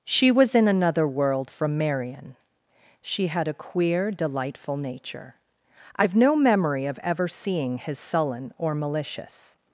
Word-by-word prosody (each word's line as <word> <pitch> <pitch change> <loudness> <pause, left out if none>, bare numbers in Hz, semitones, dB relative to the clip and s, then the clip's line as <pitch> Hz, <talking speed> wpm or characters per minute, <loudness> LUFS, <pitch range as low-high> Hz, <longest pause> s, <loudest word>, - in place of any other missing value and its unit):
She 260 -1 +5
was 260 -1 +5
in 225 -2 +7
another 170 -5 +3
world 135 -1 -1
from 150 -1 -3
Marion. 135 -3 -4 0.7
She 190 -2 -2
had 165 -1 -2
a 155 - -2
queer, 175 +6 -1
delightful 140 -5 -5
nature; 130 -2 -10 0.6
I've 200 -1 +2
no 260 +6 +6
memory 190 - +3
of 140 -2 -5
ever 175 +1 -1
seeing 160 -7 -3
his 140 +2 -7
sullen 135 -6 -3
or 160 -2 -2
malicious. 150 0 -7
155 Hz, 140 wpm, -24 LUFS, 140-185 Hz, 0.7 s, in